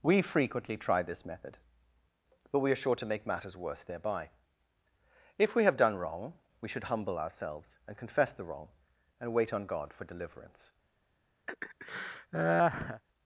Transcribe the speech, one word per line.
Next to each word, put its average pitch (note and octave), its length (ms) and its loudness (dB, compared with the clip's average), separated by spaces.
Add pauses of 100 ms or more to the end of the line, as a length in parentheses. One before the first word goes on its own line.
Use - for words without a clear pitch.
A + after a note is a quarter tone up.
We F3+ 200 6
frequently A#2 540 0
try F#2 260 4
this F2 240 -6
method, D2+ 320 -10 (920)
but C#3 80 4
we C3+ 120 4
are B2+ 100 2
sure B2 140 4
to A#2+ 100 -6
make G#2+ 220 -4
matters F#2+ 280 -4
worse F2 280 -6
thereby. F2 460 -6 (1080)
If - 180 4
we A#3 80 6
have F3 140 6
done A2+ 180 6
wrong, F2+ 380 -4 (260)
we A2 100 -8
should - 160 -6
humble G2 340 -2
ourselves D#2 580 -8 (100)
and G#2 80 -12
confess B2+ 380 0
the G2+ 100 -12
wrong, D#2 260 -10 (500)
and A#2+ 120 -6
wait A2+ 220 4
on G2+ 140 -4
God D2+ 260 -6
for - 100 -14
deliverance. - 680 -12 (2500)